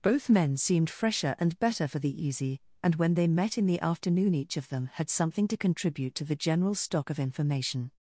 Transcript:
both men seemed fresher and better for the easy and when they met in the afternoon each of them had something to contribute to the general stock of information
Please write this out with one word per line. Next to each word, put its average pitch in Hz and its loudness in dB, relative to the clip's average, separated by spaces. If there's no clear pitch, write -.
both 240 2
men 160 6
seemed 165 2
fresher - -2
and 170 0
better 226 0
for 147 -4
the 143 -2
easy 135 -4
and 175 2
when 165 2
they 170 4
met 175 2
in 202 2
the 175 0
afternoon 180 0
each 147 -2
of 143 -8
them 131 -4
had - -4
something 175 0
to 226 -2
contribute 151 -2
to 147 -6
the 147 -2
general 175 0
stock - -2
of 147 -2
information 135 -2